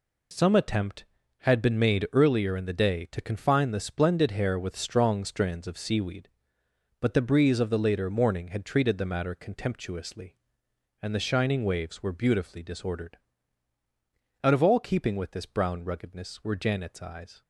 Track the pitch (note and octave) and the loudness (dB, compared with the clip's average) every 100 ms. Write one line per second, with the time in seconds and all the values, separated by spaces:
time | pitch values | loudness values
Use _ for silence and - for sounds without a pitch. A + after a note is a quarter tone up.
0 | _ _ _ - F3+ G#3 - G#2+ G2+ - | _ _ _ 0 4 4 4 -2 -2 -8
1 | - _ _ _ - A#2+ A#2 A2+ A2+ G2+ | -20 _ _ _ 2 2 2 4 4 2
2 | G#2 C3 D3+ A#2+ G2 F#2 F#2 F2+ G#2 E2+ | 2 4 4 4 0 -2 -4 0 2 2
3 | F2 - - A2 - C#3 C#3 G#2 - - | -6 -10 -6 -2 2 2 2 -2 -6 2
4 | D#3 F3 C#3+ G2 G2 F#2 F#2 - - A#2+ | 2 4 0 2 0 0 -4 -8 0 2
5 | A#2 G2+ G2 - F#2+ E2+ F2 E2+ - A2 | 4 2 -4 -2 -2 -2 -10 -12 -2 -2
6 | F#2 F#2 - _ _ _ _ _ _ _ | -2 -10 -18 _ _ _ _ _ _ _
7 | A#2+ C#3+ A#2+ C#3+ C#3+ A#2+ A2 A2 G#2+ G2 | 0 0 2 4 4 4 2 2 2 0
8 | F#2+ G#2+ A#2+ F#2 F2 G2+ - C#3 A#2+ F#2+ | -2 0 0 0 -6 -8 -2 0 2 0
9 | F#2+ F2 F2 F2+ - F#2+ B2+ A#2 - F2 | -2 -4 -6 -8 -12 -6 -6 -6 -10 -10
10 | - G#2+ F#2 _ _ _ _ _ _ _ | -10 -14 -16 _ _ _ _ _ _ _
11 | G#2+ G#2 - C3 C3 C3+ G#2 F2 E2 - | -4 -4 0 0 0 0 0 -2 -4 -6
12 | G2+ F2 A#2+ G#2+ - F2+ E2+ E2+ F#2+ E2+ | -8 -2 2 2 -2 -12 -12 -8 -6 -6
13 | E2+ - _ _ _ _ _ _ _ _ | -10 -16 _ _ _ _ _ _ _ _
14 | _ _ _ _ C3+ C#3 E3+ A#3+ - F#3 | _ _ _ _ 2 4 4 4 2 -2
15 | A#2 G2+ F2+ F#2 - - F#2 F2 F2 F2 | 0 -2 -4 -8 -4 -2 0 -2 -6 -8
16 | F2+ F#2 F#2 - A2 G2+ A2 G2+ E2+ - | -8 -14 -14 -10 -6 -2 -2 -2 -6 -12
17 | F2 E2+ E2+ - | -14 -14 -18 -20